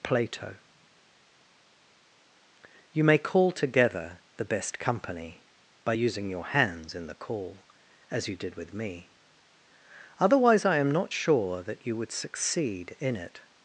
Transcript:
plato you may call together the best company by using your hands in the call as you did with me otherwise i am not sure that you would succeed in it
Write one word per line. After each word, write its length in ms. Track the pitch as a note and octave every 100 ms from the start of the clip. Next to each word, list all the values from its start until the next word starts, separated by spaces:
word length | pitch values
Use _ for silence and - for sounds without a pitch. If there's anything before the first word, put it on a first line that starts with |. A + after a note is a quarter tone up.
plato 540 | - B2 A2+ - G2+ G2 _ _ _ _ _ _ _ _ _ _ _ _ _ _ _ _ _ _ _ _ - - _
you 120 | D#3
may 140 | D#3 D3+
call 340 | - F#3+ F#3
together 680 | - C3+ B2+ B2 F#2 E2 F2+ _ -
the 80 |
best 340 | G#2+ G#2 - -
company 640 | - A#2 - E2+ E2 F2 _ _ _ _
by 100 | -
using 380 | A2+ A#2 G2+ G2+
your 180 | F2+ -
hands 480 | C#3+ A2+ E2+ D#2+
in 120 | F2+ D#2+
the 80 |
call 500 | D2+ - A2 F2+ G2 _ _ _ _ _
as 160 | A#2+ A2
you 80 |
did 200 | F#2 F#2 F2
with 180 | E2+
me 380 | G2+ A2 F2 F2+ _ _ _ _ _ _ _ - - - -
otherwise 440 | F#3+ C4+ B3 G#3+ G3
i 120 | D#3
am 120 | C#3+
not 240 | D3+ -
sure 500 | - - C#3 F#2+ F2+
that 220 | F#2 G#2+ B2
you 100 | A2+
would 160 | A2
succeed 840 | - - - - - C#3 F#2 F2 -
in 160 | C3+ A2
it 260 | - - - _